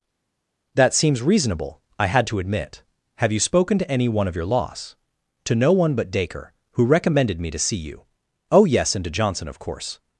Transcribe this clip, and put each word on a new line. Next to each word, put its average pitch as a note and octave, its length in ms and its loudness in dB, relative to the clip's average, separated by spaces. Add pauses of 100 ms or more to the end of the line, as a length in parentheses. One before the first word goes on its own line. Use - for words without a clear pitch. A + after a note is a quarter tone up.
(720)
'That - 200 4
seems C#3+ 280 2
reasonable,' A#2 600 0 (160)
I G#2 80 0
had A#2 220 2
to G#2 120 -4
admit. F#2 420 -6 (340)
'Have A2 140 0
you G#2+ 100 0
spoken F#3 380 2
to F3 140 -4
any B2 160 0
one G#2+ 180 0
of E2+ 80 -4
your E2+ 120 -4
loss?'; - 500 -4 (480)
'To A#2+ 120 0
no C3 180 4
one E3 200 2
but G2 160 -4
Dacre, - 440 -6 (180)
who A#2+ 140 2
recommended C#3 520 2
me E2+ 120 -6
to D#2 80 -8
see - 180 -4
you. D#2 300 -12 (440)
Oh, G3 140 6
yes, A2+ 320 0
and F#2+ 80 -4
to F2 60 -4
Johnson, F2+ 400 -2
of C2+ 80 -16
course.' - 420 -10 (200)